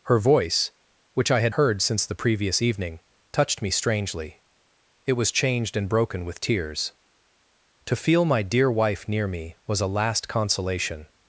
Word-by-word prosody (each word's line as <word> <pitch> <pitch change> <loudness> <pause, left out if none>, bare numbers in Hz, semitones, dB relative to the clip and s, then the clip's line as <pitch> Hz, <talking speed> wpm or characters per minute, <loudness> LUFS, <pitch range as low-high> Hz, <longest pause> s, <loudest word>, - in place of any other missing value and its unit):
Her 120 -1 +4
voice, 120 - +3 0.4
which 130 +3 +1
I 125 - +5
had 115 0 +1
heard 115 -9 +2
since 105 -1 +2
the - - -6
previous 105 -4 0
evening, 95 -9 -2 0.3
touched - - +1
me 100 - -2
strangely. 95 -7 -2 0.7
It 135 - +2
was 120 -5 +2
changed 120 -6 0
and 100 -2 -2
broken 110 -4 0
with 85 0 -10
tears. 80 -10 -2 0.9
To - - 0
feel 170 +2 +3
my 135 -9 +2
dear 125 +7 +3
wife 110 -5 0
near 105 0 -1
me 85 -3 -8
was 105 -1 0
a 100 - 0
last 105 +3 -1
consolation. 95 -7 -1
105 Hz, 165 wpm, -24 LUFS, 95-120 Hz, 0.9 s, I